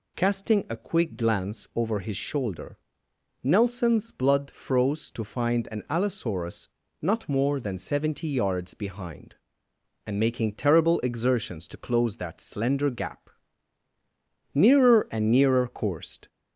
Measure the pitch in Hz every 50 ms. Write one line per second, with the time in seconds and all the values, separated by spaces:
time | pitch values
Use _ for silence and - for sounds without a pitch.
0 | _ _ _ - 190 196 196 - - - 220 208 - - 117 - _ - - 165
1 | 170 - 113 - 117 113 110 98 92 98 107 - - - _ 117 117 110 110 98
2 | 90 110 98 - - - - 147 131 110 87 78 73 - - _ _ _ _ _
3 | _ _ _ _ _ _ _ _ - 131 165 208 240 233 - - 240 233 233 220
4 | - - _ - 127 139 139 143 143 - - - - - 131 127 127 135 151 156
5 | - - _ - 107 - - 127 120 117 120 120 117 - 110 107 - - 143 170
6 | 202 202 - - - 120 101 90 85 87 - - - _ _ _ _ _ _ _
7 | - 170 220 226 - - 139 135 139 143 143 139 113 101 95 90 - - 147 143
8 | 151 156 151 - - 156 139 127 104 98 92 90 87 - - _ 104 95 90 95
9 | 92 85 73 - 85 - - _ _ _ _ _ _ _ _ _ _ _ _ _
10 | _ - 101 101 110 117 117 - 117 107 101 - - 143 156 170 151 165 170 -
11 | - 127 120 117 113 127 127 117 - - 90 78 - - - - - - 120 120
12 | 120 117 101 - 92 82 - - - - - 104 110 123 139 139 143 143 123 110
13 | 95 76 67 _ _ - _ _ _ _ _ _ _ _ _ _ _ _ _ _
14 | _ _ _ _ _ _ _ _ _ _ _ 139 175 240 277 285 254 247 240 220
15 | - - - 110 107 107 117 131 139 135 127 127 123 123 _ - - 104 85 80
16 | - - - - - _ _ _ _ _ _